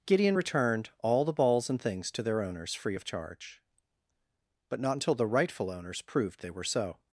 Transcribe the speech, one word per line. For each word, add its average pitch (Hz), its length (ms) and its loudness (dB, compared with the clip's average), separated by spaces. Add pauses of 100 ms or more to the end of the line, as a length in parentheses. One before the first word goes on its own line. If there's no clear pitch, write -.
Gideon 196 300 4
returned 123 640 0
all 123 260 2
the 160 80 0
balls 123 360 4
and 127 120 0
things 92 320 -4
to 120 100 -4
their 110 180 0
owners 90 320 -6
free 104 220 -4
of 95 100 -8
charge, - 600 -10 (1040)
but 127 100 -4
not 135 180 0
until 139 200 0
the 117 120 2
rightful 113 440 0
owners 90 320 -10
proved - 380 -2
they 87 100 -8
were 90 140 -10
so. 95 340 -2 (200)